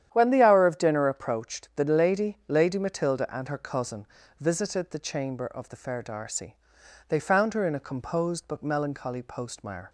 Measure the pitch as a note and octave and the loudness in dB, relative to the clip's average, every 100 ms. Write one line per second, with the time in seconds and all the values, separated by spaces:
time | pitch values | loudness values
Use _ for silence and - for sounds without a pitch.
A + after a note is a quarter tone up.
0 | _ A3+ A#3+ C4 A3+ G3 F3+ D#3 E3 D3+ | _ 2 4 8 8 8 6 4 2 4
1 | C#3 - - A2+ A2+ - - - C#3+ D#3 | 0 0 -4 -4 -6 -16 -10 -4 2 4
2 | E3+ F#3+ G#3 G3+ - D3 F3 G3 G3 - | 4 2 -4 -6 -2 2 2 0 -4 -2
3 | D3 C3 - B2+ C3 C#3+ - C3 A#2+ G#2+ | -2 -2 -4 -6 -8 -10 -6 -6 -4 -10
4 | G2+ _ _ _ D3 E3+ G#3 F#3+ E3+ D#3 | -14 _ _ _ -4 -2 -4 -4 -6 -10
5 | - D3 C3+ B2+ B2+ - - - - B2 | -8 -6 -6 -6 -8 -10 -14 -14 -10 -8
6 | A2+ G#2+ A2 - F2+ _ _ _ - - | -8 -12 -10 -10 -12 _ _ _ -20 -20
7 | _ D#3 - F#3+ A3 A3 F#3 C#3+ - C3 | _ -4 2 2 2 -2 -2 -4 -6 -10
8 | - E3+ E3+ E3+ - D3+ D3 D3 C#3+ C#3 | -4 -4 -2 -6 -8 -8 -4 -2 -2 -6
9 | C3 B2 A#2+ - A#2+ - G#2+ F#2 F#2 | -8 -10 -10 -10 -10 -10 -12 -12 -12